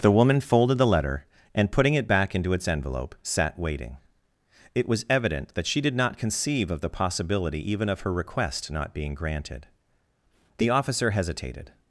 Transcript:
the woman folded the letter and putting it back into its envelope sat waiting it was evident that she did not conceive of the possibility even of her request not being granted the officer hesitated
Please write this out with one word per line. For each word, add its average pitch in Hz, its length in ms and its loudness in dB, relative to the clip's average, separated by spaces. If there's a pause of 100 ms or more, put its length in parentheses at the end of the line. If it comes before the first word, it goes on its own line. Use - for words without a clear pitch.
the 104 100 8
woman 127 300 6
folded 123 380 4
the 131 80 6
letter 71 380 0 (280)
and 104 180 2
putting 139 220 4
it 139 140 0
back 98 260 2
into 92 200 0
its 87 140 -2
envelope 67 540 -4
sat - 380 -2
waiting 69 380 -6 (760)
it 123 140 0
was 113 220 0
evident 107 440 0
that 87 140 -4
she - 120 -2
did 143 160 -2
not 123 220 0
conceive 113 540 -2
of 80 100 -4
the 87 80 -4
possibility 90 840 -2
even 104 160 -2
of 98 140 -4
her 98 100 -4
request 87 600 -4
not 73 240 -6
being 73 180 -6
granted 73 540 -6 (920)
the 117 140 2
officer 123 400 2
hesitated 82 600 -4 (180)